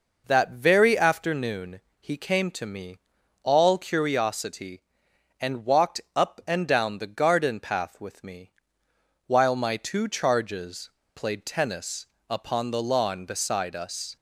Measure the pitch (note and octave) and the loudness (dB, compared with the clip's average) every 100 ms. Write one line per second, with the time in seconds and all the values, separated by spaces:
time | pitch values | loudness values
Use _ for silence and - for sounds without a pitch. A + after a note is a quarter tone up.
0 | _ _ - C3+ - A#2+ D3 F#3+ A3+ A3 | _ _ 2 2 2 2 6 8 6 6
1 | E3 D#3+ E3 D3 A#2+ G2+ F#2 F#2 _ _ | 2 2 -4 -2 -2 -4 -8 -14 _ _
2 | - D3 - F#3+ F#3 - A2 G2 F#2 F#2 | -10 -10 -2 0 0 -6 -10 -8 -12 -16
3 | _ _ _ _ C3+ D3 F3 F#3 - E3 | _ _ _ _ 2 6 6 4 0 -2
4 | D3+ C3 A2 - G#2+ - F#2+ F2+ _ _ | 0 0 0 -2 -10 -10 -14 -14 _ _
5 | _ _ _ _ C3 B2+ A2+ C#3+ F3 - | _ _ _ _ -6 -4 2 4 4 -2
6 | _ C3+ E3+ - - F3 D#3+ B2+ A2 G#2 | _ 0 0 -2 -4 -4 2 2 0 -6
7 | G2+ G#2 D3+ F3 D3+ G#2+ - G2 F2 _ | -12 0 2 2 0 -4 -4 -4 -4 _
8 | G2+ - F#2+ F2+ F#2 _ _ _ _ _ | -16 -14 -16 -16 -20 _ _ _ _ _
9 | _ _ _ B2 C3 B2+ A#2 A2+ - G3 | _ _ _ 4 4 2 -2 -4 -4 -4
10 | A3 - C#3+ A#2+ A2 G2 F2 F2+ - _ | -4 0 2 2 0 -8 -10 -14 -16 _
11 | _ - A2 G#2 - - C#3 F2 - - | _ -8 -6 -6 -6 -2 -2 -4 -10 -12
12 | - _ _ A2+ - A#2+ A#2+ A#2 A#2 B2+ | -14 _ _ -8 -2 -4 -2 -4 0 0
13 | G#2+ F#2 F2+ G2+ - G#2+ F2+ E2+ F2 - | 0 -4 -8 -6 -4 -4 -4 -8 -10 -10
14 | - - | -12 -12